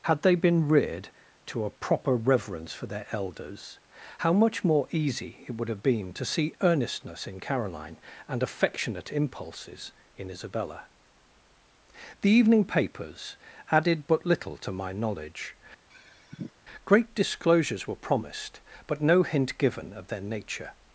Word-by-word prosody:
Had 160 -2 +2
they 185 -2 +7
been 170 -3 +3
reared 150 -1 +2 0.4
to - - -4
a - - -3
proper 130 - 0
reverence 110 -9 0
for - - -9
their - - -8
elders, 95 -5 -8 0.4
how 165 - +3
much 220 +3 +3
more 155 -6 +3
easy 150 -6 -3
it 120 - -7
would 115 0 -4
have 105 -3 -6
been 105 -9 0
to - - -6
see 160 -2 -1
earnestness 170 - 0
in 95 -1 -11
Caroline 90 - -5 0.3
and - - -4
affectionate - - -2
impulses 145 -3 -6 0.2
in 95 -1 -11
Isabella. 90 - -7 1.4
The 200 - +5
evening 225 -1 +8
papers - - -3 0.4
added 155 -2 +3
but 160 +1 +2
little 175 -2 0
to - - -7
my 95 0 -6
knowledge. 100 -7 -6 1.3
Great 220 +3 +5
disclosures 170 -5 +2
were - - -5
promised, - - -4 0.3
but 150 0 -3
no 170 +5 +6
hint 135 -6 -1
given 130 -7 -1
of 105 - -14
their 115 -4 -6
nature. 105 +1 -7
145 Hz, 140 wpm, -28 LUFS, 105-170 Hz, 1.4 s, evening